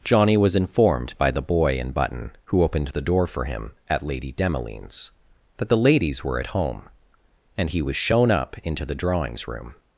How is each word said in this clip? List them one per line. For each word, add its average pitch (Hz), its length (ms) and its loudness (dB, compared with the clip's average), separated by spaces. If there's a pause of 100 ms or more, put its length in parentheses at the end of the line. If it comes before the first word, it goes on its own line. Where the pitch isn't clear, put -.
Johnny 107 320 4
was 101 200 4
informed 92 640 2
by 69 120 4
the 69 120 -2
boy 76 360 2
in 64 140 -6
button, 62 400 -4 (140)
who 92 160 2
opened 78 260 0
the 73 140 -4
door 87 260 0
for 64 180 -6
him 55 280 -8 (160)
at 76 140 0
Lady 67 300 -6
Demolines', 58 800 -4 (460)
that - 120 -6
the 117 80 4
ladies 113 460 2
were 64 160 -2
at 62 100 -6
home, 65 400 -4 (680)
and 82 140 -2
he 82 120 0
was 69 140 -2
shown 117 340 4
up 80 320 0
into 78 220 -4
the 71 100 -6
drawings 71 540 -4
room. 60 260 -12 (220)